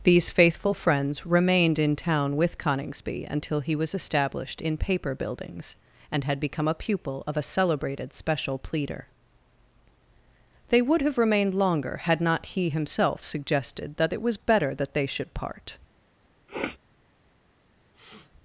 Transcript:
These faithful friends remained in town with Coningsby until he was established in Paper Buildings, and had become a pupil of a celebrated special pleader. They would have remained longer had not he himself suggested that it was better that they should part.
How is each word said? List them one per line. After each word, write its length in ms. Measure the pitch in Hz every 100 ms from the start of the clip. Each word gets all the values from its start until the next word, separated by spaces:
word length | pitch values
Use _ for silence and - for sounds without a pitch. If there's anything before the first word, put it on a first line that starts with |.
These 280 | - 175 -
faithful 420 | - 170 - 202
friends 540 | 202 - 143 139 147 170
remained 500 | 175 180 185 170 160
in 180 | 151
town 400 | 147 - 156 143
with 220 | 143 170 -
Coningsby 720 | 156 139 135 - - 117 -
until 300 | 147 - 151
he 160 | 139
was 180 | 151 156
established 640 | 185 - 151 139 131 117 -
in 160 | 160
Paper 380 | 156 - 185 143
Buildings, 640 | 135 - - - 170 - - _ _ -
and 120 | 147
had 160 | 139 139
become 280 | 143 - 156
a 60 |
pupil 500 | 160 - 196 - 135 -
of 100 | 147
a 60 |
celebrated 680 | - - 185 147 139 139 131
special 460 | - - 151 - 135
pleader. 480 | - 160 143 - - _ _ _ _ _ _ _ _ _ _ _ _ _ _ _ -
They 120 | 240
would 220 | 247 320
have 160 | 277 254
remained 340 | 226 208 196
longer 480 | 190 190 160 - -
had 160 | - 160
not 280 | 170 165 -
he 220 | 190 175
himself 540 | 156 147 - 165 131
suggested 760 | - 151 143 143 135 - 147 151
that 160 | 160
it 100 | -
was 140 | 233 208
better 360 | - 220 143
that 200 | 139 139
they 120 | 151
should 280 | 139 - -
part. 420 | - - - - - - _ _ _ _ _ _ - - - _ _ _ _ _ _ _ _ _ _ _ _ - - - -